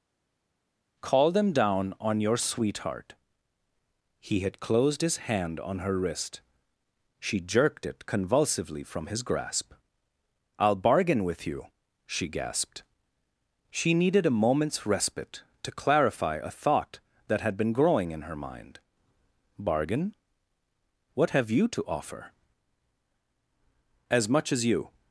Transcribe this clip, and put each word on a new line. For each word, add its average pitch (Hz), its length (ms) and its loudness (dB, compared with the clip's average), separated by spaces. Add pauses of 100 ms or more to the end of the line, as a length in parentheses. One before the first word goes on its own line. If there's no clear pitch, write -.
(1000)
"Call 143 300 4
them 202 200 2
down 98 480 2
on 107 200 0
your 107 180 2
sweetheart!" - 760 -4 (1040)
He 101 220 -2
had 95 200 -6
closed 135 420 0
his 165 160 -2
hand 87 420 -2
on 95 200 -6
her 95 180 -2
wrist; - 420 -4 (800)
she - 180 -2
jerked 104 460 2
it - 220 -10
convulsively 95 760 0
from 78 260 -8
his 110 140 -4
grasp. - 520 -4 (840)
"I'll 104 160 4
bargain 123 480 4
with 87 240 -4
you!" 69 200 -8 (400)
she - 220 -6
gasped. - 540 -6 (840)
She - 240 0
needed 180 320 4
a 120 160 2
moment's 135 460 2
respite - 560 -4 (220)
to - 140 -10
clarify 117 580 2
a 82 140 -8
thought - 500 -2 (260)
that 101 160 0
had 101 160 -2
been 110 160 0
growing 123 360 2
in 78 120 -8
her 78 140 -8
mind. 64 440 -12 (800)
"Bargain? 101 580 -2 (960)
What 156 180 2
have 117 200 2
you 180 180 4
to - 180 -4
offer?" 73 460 -8 (1800)
"As 117 220 2
much 151 200 0
as 123 140 0
you!" 95 280 0 (180)